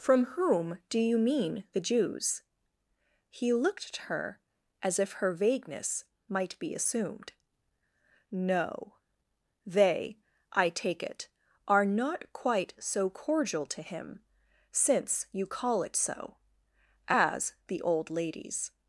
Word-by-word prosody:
"From 260 -2 +6
whom 175 - +1
do - - 0
you 230 0 +4
mean 230 -4 +1
the 195 - +1
Jews?" 230 +6 +1 0.9
He 245 -1 0
looked 365 +12 +1
at - - -10
her - - -4 0.4
as 185 -2 +1
if 195 0 +1
her 190 -2 +3
vagueness 230 +9 0 0.2
might 190 -2 -3
be 330 -1 -6
assumed. - - -1 1.0
"No. 185 -3 -2 0.7
They, 205 +2 +3 0.3
I 190 -3 +5
take 175 0 -3
it, 485 -1 -8 0.4
are 200 0 +7
not 240 - -1
quite 225 -9 0
so 195 -2 0
cordial 290 - -1
to 155 - -6
him, 200 +7 -11 0.5
since - - +4
you 195 -1 -3
call 245 +5 0
it - - -5
so, - - 0 0.7
as - - +4 0.2
the 185 - -4
old 160 -2 +1
ladies. 165 0 -4
200 Hz, 125 wpm, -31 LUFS, 185-245 Hz, 1.0 s, are